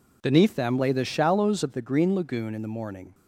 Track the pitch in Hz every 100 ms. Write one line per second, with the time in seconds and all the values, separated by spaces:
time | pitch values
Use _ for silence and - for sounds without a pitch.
0 | _ _ 143 143 214 - 120 127 131 131
1 | 123 - 156 196 208 202 143 131 117 139
2 | 175 190 147 120 110 110 107 110 110 95
3 | 92 _